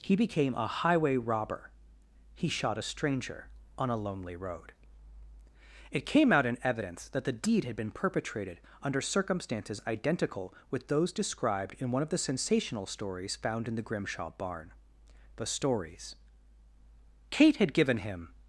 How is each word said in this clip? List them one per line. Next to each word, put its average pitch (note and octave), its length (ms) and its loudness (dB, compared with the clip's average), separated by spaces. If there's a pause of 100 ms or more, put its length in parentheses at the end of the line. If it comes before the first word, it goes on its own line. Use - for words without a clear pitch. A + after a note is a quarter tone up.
He G3 140 4
became D#3+ 400 2
a A2+ 100 0
highway D#3 520 4
robber; A2+ 520 -2 (640)
he - 160 -2
shot A2 300 0
a A2 40 -4
stranger - 680 -4 (280)
on C3 120 0
a A2+ 80 0
lonely F#2+ 360 -6
road. F2 380 -8 (1200)
It D3 140 -2
came C#4 260 8
out C#3+ 140 8
in A#2+ 180 0
evidence A2 460 -2
that C3+ 160 -2
the C3 80 0
deed F3+ 320 2
had A#2 100 -6
been A2 140 -4
perpetrated G#2 720 -4 (200)
under C3+ 200 0
circumstances E3 840 -2
identical A#2 680 -2 (160)
with - 180 -4
those D#3 240 2
described G2+ 680 -2
in B2+ 120 -2
one C3 100 2
of D3+ 60 -2
the C#3+ 100 -2
sensational C3 680 -2
stories F#2+ 500 -6
found A2+ 320 -2
in A2+ 80 -2
the A2+ 60 -2
Grimshaw G2 480 -6
barn F2 420 -8 (640)
the A#2 100 -6
stories G2 680 -2 (1120)
Kate D#4 280 8
had E3 160 2
given C3 240 4
him! F#2+ 360 -8 (140)